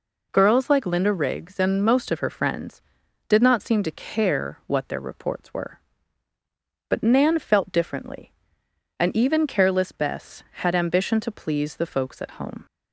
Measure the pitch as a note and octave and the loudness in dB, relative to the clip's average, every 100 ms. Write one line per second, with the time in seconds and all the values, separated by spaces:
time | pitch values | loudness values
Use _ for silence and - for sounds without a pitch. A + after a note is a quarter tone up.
0 | _ _ _ G3 G3 B3 C4 C#4 F#3 F3 | _ _ _ 2 4 4 2 0 2 0
1 | G3 F#3+ C3+ C3+ E3 - F#3+ G3 G#3 B3 | 0 0 -2 -4 -8 -2 0 2 2 2
2 | - D#3+ C3+ - C#3 - - - _ _ | 0 -4 -4 -2 -4 -2 -10 -16 _ _
3 | _ _ _ G#3+ B3 A#3 - G#3+ F3+ - | _ _ _ 4 4 2 0 -2 -2 -8
4 | - - G#3 C#3 C#3 D3+ - C3+ - C3+ | -8 -2 0 0 -4 -10 -4 -4 -2 -8
5 | C2+ - C#3 C#3 - - - - _ _ | -8 -6 -6 -6 -8 -8 -8 -12 _ _
6 | _ _ _ _ _ _ _ _ _ - | _ _ _ _ _ _ _ _ _ -2
7 | A3+ C4 D4 E4 - G#3 - E3+ E3+ C#3 | 2 4 4 0 2 2 2 -2 -2 -8
8 | - - - _ _ _ _ _ _ _ | -10 -14 -16 _ _ _ _ _ _ _
9 | F3 G#3 B3+ D#4 D#4 - F#3+ F#3 F#3 - | -2 0 0 0 0 2 2 2 -2 -4
10 | D3 C#3+ - - - - F3+ F3 F3 F3+ | -6 -4 -12 -20 -20 -4 -2 0 0 0
11 | F#3+ A3 A3 - - D3 D3+ - E3+ C3+ | 0 -2 -2 -8 -4 -2 -4 -6 -4 -4
12 | C3 - - - - - - _ _ | -4 -8 -12 -10 -10 -10 -16 _ _